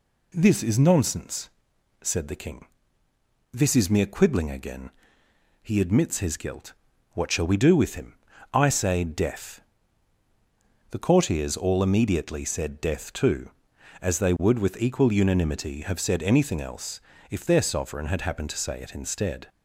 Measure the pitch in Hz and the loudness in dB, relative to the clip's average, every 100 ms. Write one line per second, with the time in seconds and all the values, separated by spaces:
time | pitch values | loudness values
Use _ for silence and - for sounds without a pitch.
0 | _ _ _ 170 196 156 113 110 151 180 | _ _ _ 4 4 6 2 4 6 6
1 | 113 85 - - - _ _ _ _ _ | 2 -4 -8 -12 -12 _ _ _ _ _
2 | - 90 73 - - 67 - _ _ _ | -4 -4 -4 -10 -10 -14 -20 _ _ _
3 | _ _ _ _ _ 120 143 131 92 104 | _ _ _ _ _ 0 2 4 4 2
4 | 101 - 190 110 76 67 67 64 65 _ | 2 2 2 2 -4 -8 -12 -12 -16 _
5 | _ _ _ _ _ _ - 104 90 113 | _ _ _ _ _ _ -2 0 4 4
6 | 165 - 87 - 78 67 - _ _ _ | 2 -2 -4 -4 -10 -10 -18 _ _ _
7 | _ - 82 - 85 101 139 175 95 - | _ -6 -4 -2 0 4 6 6 2 -2
8 | 62 _ _ - - 127 143 - 101 90 | -14 _ _ -20 -4 0 2 2 0 0
9 | 85 76 80 - - - _ _ _ _ | -2 -2 -4 -4 -16 -20 _ _ _ _
10 | _ _ _ _ _ _ _ _ _ - | _ _ _ _ _ _ _ _ _ -8
11 | - 180 - 80 73 - 92 92 95 101 | 4 4 4 -2 -2 -2 0 2 2 2
12 | 113 82 - 78 69 - 78 71 82 73 | 2 0 -2 -10 -8 -6 -6 -4 -4 -4
13 | - - 127 67 65 _ _ _ - - | -8 -2 0 0 -8 _ _ _ -20 -6
14 | 92 87 92 90 95 120 98 - 120 127 | -4 0 0 2 2 2 0 -2 -4 2
15 | 131 101 95 92 80 71 78 71 78 92 | 2 4 2 2 0 -4 -8 -10 -8 -6
16 | - 87 82 135 143 80 67 60 - - | -2 -2 2 2 2 -6 -8 -12 -14 -14
17 | _ - - 101 - 170 - 76 65 73 | _ -20 -12 -10 2 2 2 -4 -6 -8
18 | 76 92 85 76 76 - - 64 65 73 | -4 -4 -4 -6 -8 -8 -8 -8 -12 -12
19 | 71 - 98 62 - _ | -10 -4 -4 -4 -14 _